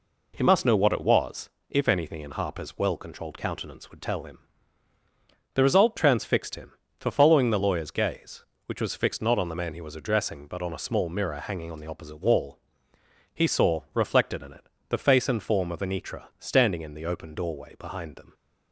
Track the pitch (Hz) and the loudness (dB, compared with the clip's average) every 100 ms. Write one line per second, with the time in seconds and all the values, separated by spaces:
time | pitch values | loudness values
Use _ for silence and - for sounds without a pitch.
0 | _ _ _ - 127 185 123 107 101 92 | _ _ _ -2 2 4 4 4 4 2
1 | 92 107 65 - - _ _ 139 127 92 | 4 2 2 -10 -16 _ _ 0 2 0
2 | 80 80 76 87 82 - 80 - 101 82 | -2 -8 -8 -4 -4 -6 -10 -2 -2 -2
3 | 85 - 80 - 101 85 76 73 - - | -8 -10 -10 -6 -6 -6 -10 -14 -16 -10
4 | - 90 73 67 _ _ _ _ _ _ | -4 -4 -6 -16 _ _ _ _ _ _
5 | _ _ _ _ _ - 135 180 220 - | _ _ _ _ _ 2 4 6 4 4
6 | 151 117 - 123 - - - _ _ _ | 2 2 2 -2 0 -12 -14 _ _ _
7 | 120 - 151 156 123 104 98 87 80 - | -4 4 6 6 4 2 2 0 -2 -2
8 | 104 - - - _ _ - - 107 - | -2 -4 -16 -20 _ _ -12 -6 -4 -2
9 | 113 - 110 117 87 82 87 80 78 78 | -4 0 0 2 0 -4 -6 -6 -10 -8
10 | 76 107 - 76 73 90 90 80 - 113 | 0 0 0 -10 -10 -6 -4 -6 -2 0
11 | 87 92 90 73 - 95 82 80 78 78 | 0 -2 -4 -4 -6 -6 -6 -8 -10 -10
12 | 76 78 95 107 71 - _ _ _ _ | -12 -2 2 2 0 -14 _ _ _ _
13 | _ _ _ - 165 - 98 80 - 117 | _ _ _ -2 0 4 2 2 -2 -2
14 | 107 131 - 78 71 69 _ _ _ 117 | 2 2 2 -8 -10 -18 _ _ _ 0
15 | - 131 - 117 - 104 87 85 95 95 | 4 4 2 -4 0 0 0 -2 -2 -4
16 | - - - _ - 131 117 85 78 76 | -6 -14 -14 _ 0 4 4 0 -6 -6
17 | 82 87 80 78 85 73 69 - 87 95 | -4 -4 -6 -4 -4 -4 -10 -14 -10 -8
18 | 82 - - _ _ _ _ | -8 -12 -20 _ _ _ _